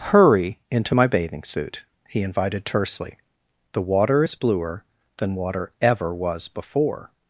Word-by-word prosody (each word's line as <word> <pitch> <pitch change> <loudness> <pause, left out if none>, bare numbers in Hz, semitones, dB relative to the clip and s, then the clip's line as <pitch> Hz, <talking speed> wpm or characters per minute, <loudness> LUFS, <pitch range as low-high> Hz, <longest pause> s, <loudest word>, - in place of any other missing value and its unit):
"Hurry 100 - +6
into 120 0 0
my 125 0 +6
bathing 80 -8 -2
suit," - - -1 0.2
he 100 - -3
invited 95 +1 -3
tersely. 100 -2 -1 0.6
"The - - -1
water 105 +10 +3
is 160 - +4
bluer 90 -5 -2 0.3
than 95 -3 -3
water 95 -1 -5
ever 115 -8 +2
was 85 -2 -2
before." - - -4
95 Hz, 140 wpm, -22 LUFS, 90-110 Hz, 0.6 s, Hurry